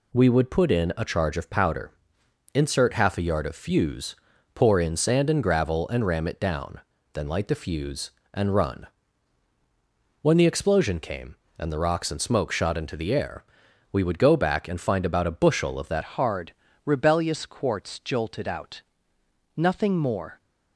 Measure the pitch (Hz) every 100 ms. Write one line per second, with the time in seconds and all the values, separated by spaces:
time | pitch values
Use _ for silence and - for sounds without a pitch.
0 | _ 120 127 120 127 - 175 87 85 -
1 | 113 - 78 82 - - 92 78 - _
2 | _ _ _ _ - 131 151 - 123 -
3 | 98 - 85 78 76 - - 175 80 57
4 | - - _ _ _ - 110 95 82 82
5 | - 127 143 156 98 80 78 80 85 120
6 | 101 80 82 - 95 76 50 - _ _
7 | _ 73 73 85 107 147 - 80 71 67
8 | - _ _ - 101 98 73 - - _
9 | _ _ _ _ _ _ _ _ _ _
10 | _ _ 147 165 170 - 202 202 117 87
11 | - 67 64 - _ - 82 78 85 85
12 | - 73 - 117 80 - 82 82 78 76
13 | 80 135 - - _ _ _ _ _ 101
14 | 90 80 131 165 78 76 - 90 - 98
15 | 87 87 87 80 170 - 69 67 69 78
16 | - - 127 98 85 _ _ _ - 139
17 | 151 160 160 156 - - 131 101 - -
18 | - 127 113 - 95 85 71 - _ _
19 | _ _ _ _ _ - 175 180 208 180
20 | 139 101 80 - _ _ _